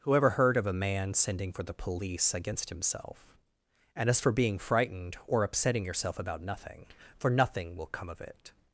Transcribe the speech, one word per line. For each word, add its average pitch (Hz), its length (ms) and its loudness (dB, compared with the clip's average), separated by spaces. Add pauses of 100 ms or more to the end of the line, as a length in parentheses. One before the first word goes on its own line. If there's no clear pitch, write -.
Whoever 139 300 6
heard 127 260 6
of 107 80 2
a 98 80 2
man 98 400 0
sending 95 400 0
for 95 100 -6
the 90 100 -8
police 90 600 -2
against - 360 -4
himself? - 680 -8 (580)
And 113 140 2
as 123 100 4
for 131 120 4
being 110 260 2
frightened} 92 600 0 (100)
or 110 160 2
upsetting 117 400 0
yourself 90 340 -4
about 85 240 -6
nothing, - 440 -10 (320)
for 131 120 0
nothing 101 460 2
will 80 100 -8
come - 240 -8
of 82 120 -10
it." - 300 -16 (220)